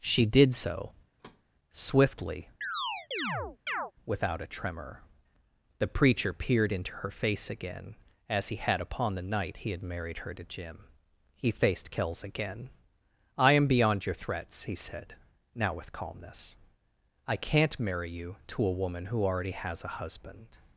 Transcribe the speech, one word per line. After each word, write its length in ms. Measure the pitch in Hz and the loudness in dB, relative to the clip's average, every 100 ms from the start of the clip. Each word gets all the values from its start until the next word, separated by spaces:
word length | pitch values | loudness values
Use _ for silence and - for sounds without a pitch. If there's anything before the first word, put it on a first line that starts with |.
She 220 | - - | 2 4
did 300 | 110 131 139 | 6 8 10
so, 380 | 123 - 85 - - _ _ - _ _ _ _ | 8 4 0 -8 -12 _ _ -20 _ _ _ _
swiftly, 760 | - - 135 135 - 90 80 - - - - 906 807 - 453 247 160 440 - - 427 247 _ - | 0 4 6 6 2 -8 -8 -10 -10 -6 -2 -4 -4 -8 -4 -2 -4 -6 -10 -6 -6 -6 _ -4
without 360 | 101 95 82 | -2 0 -2
a 60 | - | -8
tremor. 540 | - 92 82 71 - - _ _ _ _ _ _ _ | -6 -6 -6 -10 -14 -20 _ _ _ _ _ _ _
The 80 | 104 | -4
preacher 440 | - 139 120 101 | 4 6 6 -2
peered 400 | - - 120 104 | -4 2 2 2
into 200 | 98 92 | 0 -6
her 180 | - - | -8 -10
face 400 | - 113 104 - | -4 -2 0 -2
again, 460 | 107 90 92 90 110 - _ - | -4 -8 -10 -14 -18 -20 _ -2
as 200 | 104 - | 0 0
he 80 | 101 | -2
had 260 | - 90 | 0 0
upon 320 | 87 - 117 | -2 -2 -2
the 80 | 92 | -2
night 360 | 92 104 87 - | -2 -2 -4 -6
he 120 | 110 | -6
had 120 | 87 | -6
married 360 | 90 87 82 82 | -6 -6 -6 -8
her 160 | - | -10
to 100 | 85 | -10
Jim. 360 | 85 - 85 80 - - _ _ _ | -12 -12 -12 -14 -20 -20 _ _ _
He 160 | _ 120 | _ -2
faced 400 | - 113 87 - | 2 2 2 -4
Kells 340 | - 85 85 | -4 -2 -4
again. 440 | 98 - 101 104 127 - _ _ _ _ _ - | -6 -6 -6 -8 -14 -18 _ _ _ _ _ 4
"I 160 | 135 | 6
am 140 | 147 143 | 8 6
beyond 360 | 123 110 101 | 6 4 2
your 120 | - 87 | -2 -6
threats," 480 | - 87 - - | -4 -6 -4 -6
he 120 | - 95 | -4 -2
said, 400 | - - - - _ _ _ | -4 -4 -12 -20 _ _ _
now 180 | 120 104 | -4 -2
with 220 | 85 - | -2 -10
calmness. 640 | - 82 90 90 - - - - _ _ _ _ _ - | -10 -10 -10 -6 -4 -4 -6 -20 _ _ _ _ _ -4
"I 120 | 110 | -4
can't 420 | - 151 156 - | 2 4 4 2
marry 300 | 107 87 85 | -2 -2 -6
you 260 | 85 87 - - | -8 -10 -10 -8
to 180 | - 101 | 0 0
a 60 | |
woman 340 | 92 92 87 95 | 2 -2 -4 -4
who 180 | 117 | 0
already 280 | 98 92 92 | 0 0 -4
has 300 | - 90 85 | -6 -6 -6
a 160 | 87 - | -6 -8
husband... 600 | 82 - - 95 110 - - | -6 -8 -10 -18 -20 -20 -20